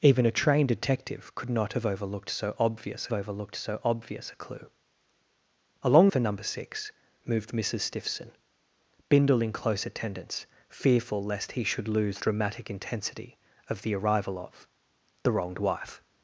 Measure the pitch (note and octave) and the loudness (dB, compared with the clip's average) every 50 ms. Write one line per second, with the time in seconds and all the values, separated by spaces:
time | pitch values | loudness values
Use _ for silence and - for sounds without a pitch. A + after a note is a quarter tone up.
0 | - C#3+ B2 C3 A#2+ A2+ A2+ - - D3+ C#3+ D3+ C#3+ A#2+ A#2+ G#2+ - - C3+ - | 8 8 6 8 4 2 2 2 2 4 4 4 4 2 2 0 2 0 0 0
1 | - - D3+ - - - _ - - A#2+ A#2+ A2+ G#2+ - - B2+ A2 G#2+ G2 F#2+ | -2 -10 -10 -10 -12 -14 _ -10 -6 -2 0 0 0 0 -2 -2 0 0 -2 -2
2 | G#2 G2 G2+ G2 - - - - - G2+ - - A#2 A2+ A2+ A2 - G#2 - - | -4 -6 -6 -6 -6 -8 -8 -4 -4 -6 0 2 2 2 2 -2 -8 -10 -8 -8
3 | - - A#2 G#2 G2 G#2 G2+ G2+ G#2 - - - - - G#2 A2+ - B2 A#2 A#2 | -6 -4 -4 -4 -4 -6 -6 -8 -8 -8 -10 -10 -8 -6 -8 -2 0 0 -2 -2
4 | A2+ - G#2+ G#2 A#2 - - _ - - G#2+ - - - _ _ _ _ _ _ | -4 -10 -10 -10 -10 -14 -16 _ -14 -12 -12 -14 -14 -18 _ _ _ _ _ _
5 | _ _ _ _ _ _ _ _ _ _ _ _ _ _ _ _ - B2+ C3 D#3 | _ _ _ _ _ _ _ _ _ _ _ _ _ _ _ _ 2 6 8 8
6 | F#3+ G3+ - C3 A#2+ G#2+ G#2 G2+ G2+ - - - - _ - - - - - _ | 8 8 6 4 0 0 -2 -4 -6 -8 -8 -8 -10 _ -12 -12 -12 -12 -16 _
7 | _ _ _ _ _ - A#2 A2 G#2 - - A2+ G#2 - - G#2+ - - - G#2+ | _ _ _ _ _ -2 -2 -2 0 -2 -4 -2 -2 -2 -4 -4 -4 -4 -6 -6
8 | - - - - - A2 _ _ _ _ _ _ _ _ _ _ _ _ _ _ | -6 -6 -8 -8 -10 -14 _ _ _ _ _ _ _ _ _ _ _ _ _ _
9 | _ _ C#3+ C#3+ C#3+ C#3 C3+ A#2 A2+ A2 G#2+ - - A2+ G#2+ G2+ - A#2+ - - | _ _ 6 6 6 6 4 4 2 -2 -4 -2 -2 -2 -2 0 -4 -6 -6 -6
10 | - G#2+ F#2+ F#2+ E2+ - - - - _ _ _ _ _ - - - C3+ B2 A#2+ | -8 -6 -6 -8 -10 -10 -10 -12 -12 _ _ _ _ _ -18 2 4 4 4 4
11 | - - G#2+ G2+ G2+ G#2 G#2 G2+ - - - C3 A2 - - - G#2+ A2 G#2+ G#2+ | 2 0 -4 -4 -2 -2 -4 -4 -6 -6 -6 -4 -4 -2 -4 -4 -2 0 0 2
12 | G#2+ G#2 F#2+ - - A2 G#2 G#2+ G#2+ G2+ - - A2 - G#2 G2 - - B2 G#2+ | 2 0 -2 0 0 0 2 2 0 -2 -2 -6 -10 -10 -10 -8 -6 -6 -6 -4
13 | - - - - G#2 - - _ _ _ _ _ _ - A2+ G#2 - A2+ G#2 G2 | -6 -6 -8 -8 -14 -14 -18 _ _ _ _ _ _ -8 -8 -4 -2 -2 -2 0
14 | G2+ G#2+ G#2+ G#2 G2+ G2+ F#2+ F2+ F#2 - - - - _ _ _ _ _ _ _ | 2 2 2 2 0 -2 -6 -6 -8 -12 -16 -20 -20 _ _ _ _ _ _ _
15 | _ _ _ _ _ B2+ A2 G2+ F2+ F2+ F#2 G2 G2+ G2 F2 - - - - - | _ _ _ _ _ 0 2 2 -2 -2 -4 0 0 0 0 -2 -6 -14 -16 -18
16 | _ _ _ _ | _ _ _ _